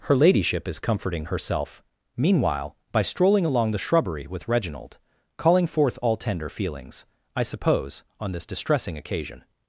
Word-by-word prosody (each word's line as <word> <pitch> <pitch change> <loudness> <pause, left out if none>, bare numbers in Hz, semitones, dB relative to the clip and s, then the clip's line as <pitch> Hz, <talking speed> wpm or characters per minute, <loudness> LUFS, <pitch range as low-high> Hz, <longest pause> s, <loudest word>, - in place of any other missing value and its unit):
Her 140 - +3
ladyship 140 - +4
is - - +1
comforting 95 -8 -2
herself 80 - -2 0.3
meanwhile 120 - +1 0.2
by - - +3
strolling 190 0 +3
along 120 -7 +1
the 105 - -2
shrubbery 90 - 0
with 90 +6 -10
Reginald, 90 -12 -3 0.4
calling 175 +2 +4
forth 145 -6 +1
all 115 -2 +2
tender 95 -9 -4
feelings, 75 - -6 0.3
I - - +1
suppose, 70 - 0
on 100 -3 -5
this 85 -1 0
distressing 80 -3 +1
occasion. - - -7
110 Hz, 150 wpm, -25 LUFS, -, 0.4 s, ladyship